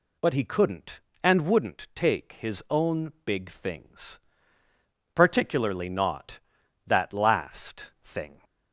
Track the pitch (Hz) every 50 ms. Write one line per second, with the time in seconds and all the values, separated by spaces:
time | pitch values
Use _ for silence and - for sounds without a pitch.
0 | _ _ _ _ - 170 135 139 123 - - - 208 147 95 82 _ - - -
1 | _ _ _ _ - 180 185 185 147 160 220 220 127 95 76 - - _ _ -
2 | 175 165 107 80 _ _ - - - 113 104 - - _ 151 151 165 165 165 160
3 | 160 156 _ _ _ - 101 95 92 - - - - 98 82 69 - - _ -
4 | - - - - _ _ _ _ _ _ _ _ _ _ _ _ _ _ _ _
5 | _ _ _ - 170 175 - 247 247 - - 139 113 104 95 90 90 90 92 95
6 | 98 90 76 69 - - - - _ _ _ _ _ _ _ _ _ - 113 95
7 | 90 - - 101 104 110 110 90 73 67 - - - - - - - - _ _
8 | _ - - 101 78 73 69 _ _ _ _ _ _ _